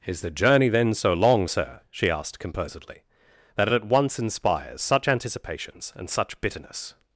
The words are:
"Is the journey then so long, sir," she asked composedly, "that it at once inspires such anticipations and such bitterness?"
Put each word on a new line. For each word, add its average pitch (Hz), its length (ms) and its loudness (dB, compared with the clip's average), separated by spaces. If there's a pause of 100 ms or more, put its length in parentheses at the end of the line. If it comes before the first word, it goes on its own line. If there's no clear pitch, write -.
"Is 90 160 -6
the 85 100 -6
journey 127 380 4
then 113 240 4
so 101 200 2
long, 101 340 4
sir," - 360 -6 (100)
she - 180 0
asked 76 300 -4
composedly, - 640 -10 (520)
"that 104 120 2
it 120 60 2
at 117 140 0
once 127 340 2
inspires 82 640 -2
such - 260 2
anticipations - 880 -6
and - 140 -12
such - 320 -4
bitterness?" - 520 -8 (220)